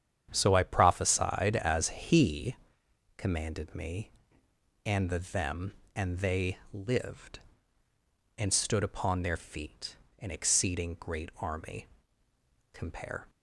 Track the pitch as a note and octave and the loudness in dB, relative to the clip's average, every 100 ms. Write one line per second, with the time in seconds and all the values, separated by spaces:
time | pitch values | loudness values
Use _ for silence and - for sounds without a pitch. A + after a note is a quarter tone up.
0 | _ _ - - G#2 F#2 F2+ - F#2 - | _ _ -6 2 4 4 4 8 8 6
1 | F#2 - - - G2+ A2 E2 D#2+ - - | 0 2 0 0 0 2 0 0 -2 -6
2 | - E3 G#2+ D2+ A2 - - _ _ _ | 4 6 6 2 -6 -8 -20 _ _ _
3 | _ - F#2+ E2 D#2+ D#2+ D#2+ F2 D#2+ F#2+ | _ -4 -2 -2 -4 -6 -8 -8 -8 -8
4 | - - _ _ _ _ _ _ A2 G2+ | -10 -16 _ _ _ _ _ _ 0 0
5 | F#2 F2 F#2 G2+ D2 E2 F#2+ - - - | 2 -2 -2 -2 -2 -4 -8 -10 -10 -4
6 | F#2 F2+ F#2+ F#2 F#2 - - G#2 G2 B2+ | -2 0 0 2 0 -4 -12 -10 0 0
7 | - - - - - _ _ _ _ _ | -2 -12 -16 -18 -20 _ _ _ _ _
8 | _ _ _ - G2+ - - G#2+ G2+ - | _ _ _ -4 0 2 2 0 0 -2
9 | G2+ F2+ F2 E2 - D#2 D2+ - - - | 0 0 0 -2 -6 -10 -10 -12 -16 -16
10 | - _ G2 E2+ - - G2+ F2+ E2+ E2 | -20 _ -10 -4 2 2 2 -2 -4 -6
11 | - D#2+ D#2 - E2 D#2+ - G2+ - - | -6 -6 -6 -6 -6 -6 -8 -12 -14 -20
12 | _ _ _ _ _ _ _ - E2 - | _ _ _ _ _ _ _ -10 -10 -8
13 | - - - _ | -10 -10 -10 _